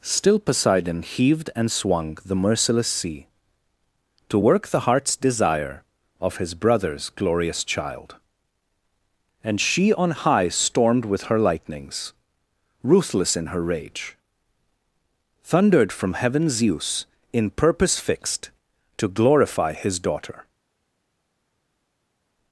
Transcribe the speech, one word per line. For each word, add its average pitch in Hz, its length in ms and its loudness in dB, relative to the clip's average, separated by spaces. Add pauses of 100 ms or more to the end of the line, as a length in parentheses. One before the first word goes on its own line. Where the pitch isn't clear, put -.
Still - 360 2
Poseidon 87 640 0
heaved 156 520 0
and 117 160 -2
swung 82 540 -2
The 95 100 -4
merciless 110 520 0
sea, 76 400 -8 (1000)
to 107 100 2
work 127 320 2
the 139 180 -2
heart's 127 320 0
desire 80 680 -2 (360)
Of 90 160 -4
his 87 180 -6
brother's 90 540 -2
glorious 85 560 -2
child; - 520 -8 (1300)
and 107 160 -2
she 196 360 2
on 175 160 0
high 117 400 2
Stormed 117 560 2
with 98 260 -2
her 110 60 4
lightnings, 80 720 -2 (720)
ruthless 120 560 2
in 82 80 -4
her 85 160 -4
rage. 82 560 -6 (1200)
Thundered 170 500 4
from 92 200 -4
heaven 139 380 0
Zeus, 110 560 -2 (260)
in 110 160 0
purpose 165 500 0
fixed - 520 -6 (480)
To 110 100 -2
glorify 110 640 2
his 92 260 -4
daughter. - 460 -6 (2000)